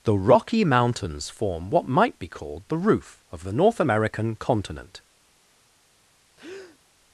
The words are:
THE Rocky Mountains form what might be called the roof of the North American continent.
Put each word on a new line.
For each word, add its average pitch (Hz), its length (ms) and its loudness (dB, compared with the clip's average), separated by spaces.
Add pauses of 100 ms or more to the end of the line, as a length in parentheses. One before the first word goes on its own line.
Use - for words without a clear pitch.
THE 107 140 2
Rocky 202 480 4
Mountains 120 640 0
form 90 400 -6
what 156 180 0
might 180 300 0
be - 100 -12
called 76 420 -14
the 156 80 -2
roof 175 420 0 (120)
of 82 120 -14
the 95 100 -8
North 185 260 2
American 110 560 0
continent. 92 680 -4 (2000)